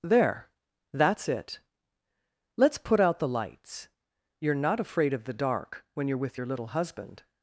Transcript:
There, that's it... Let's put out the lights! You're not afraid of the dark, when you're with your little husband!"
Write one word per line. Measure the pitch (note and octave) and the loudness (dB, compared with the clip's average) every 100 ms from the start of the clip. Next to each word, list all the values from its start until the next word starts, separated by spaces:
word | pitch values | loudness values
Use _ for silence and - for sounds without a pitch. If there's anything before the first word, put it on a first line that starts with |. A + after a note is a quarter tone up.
There, | E3+ A#3+ C#3+ - - _ _ _ _ | 4 4 4 0 -14 _ _ _ _
that's | C#3 D#3 G#3+ - | 2 2 2 -4
it... | A#2+ - - _ _ _ _ _ _ _ _ _ - | -4 -6 -18 _ _ _ _ _ _ _ _ _ 2
Let's | C#4 - | 2 2
put | - G#3+ | 0 4
out | F#3 E3+ | 4 2
the | C#3 | -2
lights! | B2 G2 - - - - _ _ _ _ _ | -2 -6 -12 -18 -18 -18 _ _ _ _ _
You're | D3+ | -2
not | C#3+ D3 A#3 | 0 0 -2
afraid | G3+ - D3 | -2 0 2
of | C3 | 0
the | A2+ | -6
dark, | A2 C#3 A2+ - - _ | -4 -2 -2 -6 -16 _
when | - C#3 | -6 -2
you're | C3 | -2
with | C3+ - | -4 -6
your | B2 | -6
little | C3 A2+ | -6 -4
husband!" | C#3+ E3+ - F#2+ G#2 _ _ | -4 -4 -8 -14 -16 _ _